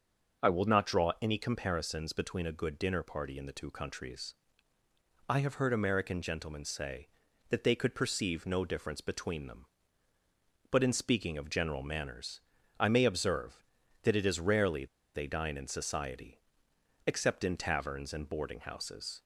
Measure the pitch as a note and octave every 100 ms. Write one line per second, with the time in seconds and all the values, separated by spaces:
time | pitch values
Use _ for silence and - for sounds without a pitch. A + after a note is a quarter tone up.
0 | _ _ _ _ G#2 F2 G2+ G#2+ - F#2+
1 | E2+ - A2 A2 - A#2 G2 E2+ - D#2+
2 | D#2+ - F2 F#2+ E2 D#2 E2 D2 F#2 F2+
3 | - D#2 C#2+ C2+ C#2 - C#2+ - C#2+ -
4 | B1+ B1 - - _ _ _ _ _ _
5 | _ _ - C3+ C#3 - C3 A#2 G2+ G2
6 | F#2+ F2+ E2+ E2 D#2+ D2+ D2 - C#2+ C2
7 | - _ _ _ _ A#2 B2 A#2+ B2+ -
8 | B2+ - G2+ D#2+ F#2 F#2 F2 D#2+ - D2
9 | - - - D#2+ C2+ A1+ - _ _ _
10 | _ _ _ _ _ _ _ C3 B2+ A#2
11 | - A#2+ E2+ D2 D2+ F#2 E2 C#2 C#2+ D#2
12 | C#2 A#1+ - - _ _ _ _ G#2+ A#2+
13 | B2 F2+ G2 D2+ A#1+ - _ _ _ _
14 | - G#2 G2 E2 F2 G#2+ G2 D2 C2+ _
15 | _ - C#2+ D#2+ D#2+ C#2 C2+ - - D#2+
16 | C#2 B1+ - - _ _ _ _ _ _
17 | - - B2+ - F#2 F2 - D2+ C#2 C#2
18 | C#2+ D#2 D2+ D#2 C2+ A#1 - - - G1+
19 | - -